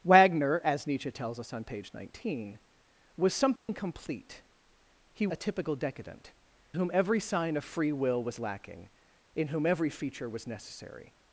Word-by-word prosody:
Wagner, 175 -4 +9
as 150 -1 +1
Nietzsche 140 -1 -2
tells 120 -1 -6
us 120 +1 -10
on 115 -2 -6
page 105 -4 -10
nineteen, 105 -1 -7 0.6
"was 185 +2 +4
something 260 -5 +2
complete, 190 -5 -8 0.7
he 210 -3 0
a 165 - -3
typical 185 -5 -2
decadent 135 -1 -7 0.4
whom 175 +2 0
every 195 +5 +4
sign 170 -7 0
of 145 - -3
'free 150 -2 0
will' 130 -3 +1
was 120 0 -6
lacking, 100 -4 -8 0.4
in 160 -1 0
whom 155 +1 -1
every 165 -2 +3
feature 140 -4 -6
was 115 +2 -8
necessary." 115 -4 -12
150 Hz, 155 wpm, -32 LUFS, 125-180 Hz, 0.7 s, Wagner